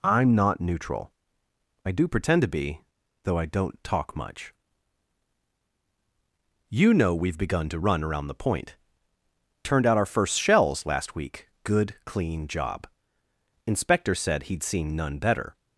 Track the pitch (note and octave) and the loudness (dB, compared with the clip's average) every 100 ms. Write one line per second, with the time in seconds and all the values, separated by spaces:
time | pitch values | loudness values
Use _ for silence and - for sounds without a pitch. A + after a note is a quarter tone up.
0 | F#2+ A2 B2+ A2 G2+ - F2 E2+ - A#1 | 4 4 6 6 4 2 -2 -4 -4 -8
1 | - _ _ _ _ _ _ _ F#2+ F#2 | -8 _ _ _ _ _ _ _ -4 0
2 | E3+ A2+ - E3+ A2 D#2+ C#2+ D#2 _ _ | 0 0 2 2 2 -2 -4 -8 _ _
3 | _ _ - E2+ D#2+ G2+ F#2 - - E2+ | _ _ -2 -2 0 -2 -2 -6 -4 -4
4 | - - B1+ - - _ _ _ _ _ | -4 -10 -10 -12 -18 _ _ _ _ _
5 | _ _ _ _ _ _ _ _ _ _ | _ _ _ _ _ _ _ _ _ _
6 | _ _ _ _ _ _ _ A2 G#3+ G#3 | _ _ _ _ _ _ _ 2 6 6
7 | G2+ E2+ F2+ D#2+ F#2 F2 D#2 E2 G2 E2+ | 4 4 0 -2 -2 -2 -2 -2 0 0
8 | D#2 D2 D2 - C3+ G#2+ - - _ _ | 0 -4 -6 -6 -4 -4 -6 -20 _ _
9 | _ _ _ _ _ _ - C3+ A#2+ A2 | _ _ _ _ _ _ 0 2 4 2
10 | G2 - G2 - - G#3+ E2 C#2 D2+ C#2 | 2 0 0 0 2 4 4 -2 -4 -4
11 | - E2+ C#2 - _ _ - G#2 G#2 - | -4 -10 -10 -12 _ _ 0 0 0 -6
12 | - G#2 E2 D#2+ D2+ D#2+ C#2 - - _ | -8 -4 -4 -4 -6 -4 -6 -6 -14 _
13 | _ _ _ _ _ _ - G#2 - E3+ | _ _ _ _ _ _ -4 -4 2 0
14 | - F#2 - D2+ - F2 - F#2+ D2+ D#2 | 2 -2 -2 -4 -4 -8 -4 -4 -2 -4
15 | D2+ C#2+ G#2+ G#2+ - _ _ | -4 -2 -2 -2 -4 _ _